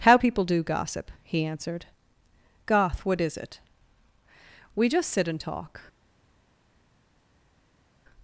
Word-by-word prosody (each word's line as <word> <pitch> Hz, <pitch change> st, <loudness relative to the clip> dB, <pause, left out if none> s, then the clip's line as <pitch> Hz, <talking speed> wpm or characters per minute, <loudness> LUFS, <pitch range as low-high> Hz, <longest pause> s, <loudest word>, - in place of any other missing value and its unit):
"How 235 Hz, +1 st, +11 dB
people 240 Hz, -6 st, +3 dB
do 175 Hz, -2 st, +2 dB
gossip!" 160 Hz, 0 st, -4 dB
he 165 Hz, -2 st, -1 dB
answered. 155 Hz, +2 st, -6 dB, 0.8 s
"Goth, 205 Hz, -3 st, +3 dB
what 185 Hz, -2 st, +1 dB
is 160 Hz, -2 st, -1 dB
it?" -, -, -12 dB, 1.2 s
"We 230 Hz, +3 st, +4 dB
just 350 Hz, +1 st, +2 dB
sit 185 Hz, -3 st, +1 dB
and 160 Hz, -1 st, -4 dB
talk!" -, -, -9 dB
180 Hz, 110 wpm, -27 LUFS, 165-220 Hz, 1.2 s, How